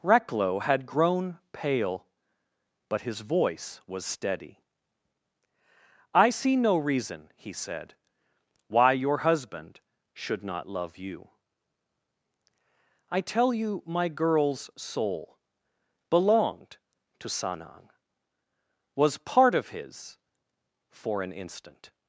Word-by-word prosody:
Recklow 110 - +3
had 135 -2 +1
grown 175 +4 +1
pale, 125 - -2 0.8
but - - -2
his 115 -4 -7
voice 105 - -2
was 95 0 -8
steady. - - -5 1.5
"I 230 - +8
see 265 +3 +1
no 220 -8 +4
reason," 125 - -3
he - - -13
said, - - -8 0.7
"why 125 +4 +7
your 140 +2 0
husband 130 - -1 0.3
should - - -5
not 95 -3 -7
love 90 -3 -7
you." 95 0 -11 1.8
"I 185 - +1
tell 240 +6 +2
you 220 -4 -3
my 175 +1 -1
girl's 155 -3 +1
soul - - -5 0.7
belonged 210 +6 +3 0.4
to - - -11
Sanang, 90 -3 -6 1.1
was 145 0 +3
part 255 0 +5
of - - 0
his, - - -13 0.7
for 105 -3 -5
an 95 0 -7
instant." 95 -3 -14
140 Hz, 105 wpm, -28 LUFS, -, 1.8 s, I